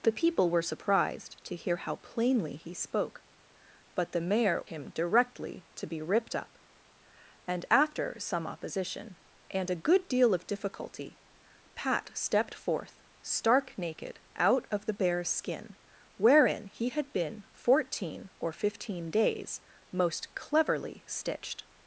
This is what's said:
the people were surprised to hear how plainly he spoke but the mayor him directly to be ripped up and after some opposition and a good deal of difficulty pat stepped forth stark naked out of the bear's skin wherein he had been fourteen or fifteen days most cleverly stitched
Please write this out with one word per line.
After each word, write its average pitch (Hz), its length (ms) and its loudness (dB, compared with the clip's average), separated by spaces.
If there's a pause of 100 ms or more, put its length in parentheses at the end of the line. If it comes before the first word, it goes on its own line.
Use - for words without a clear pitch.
the 226 80 6
people 220 380 2
were 170 140 2
surprised - 800 -2
to 180 100 -6
hear 175 220 -2
how 156 200 -6
plainly 226 580 0
he 160 180 -12
spoke - 500 -4 (720)
but 175 200 -2
the 170 80 0
mayor 190 460 2
him 156 240 -10
directly 175 840 0
to - 140 -8
be 160 120 -6
ripped 196 360 0
up - 240 -8 (880)
and 180 240 -4
after 262 480 2
some 165 260 -4
opposition 170 720 -6 (320)
and 185 220 -2
a 170 120 -4
good 370 240 4
deal 247 280 4
of 175 100 -6
difficulty - 720 -8 (560)
pat - 400 -2
stepped - 400 0
forth - 480 -4 (220)
stark - 520 0
naked - 440 -8 (160)
out 240 340 2
of 202 160 -4
the 208 80 0
bear's 175 340 0
skin - 480 -6 (420)
wherein 208 500 6
he 233 220 -4
had 294 220 -4
been 180 400 -2
fourteen - 800 0 (100)
or 165 140 -2
fifteen 180 560 -4
days - 500 0 (320)
most 180 440 -2
cleverly - 720 0
stitched - 580 -8 (200)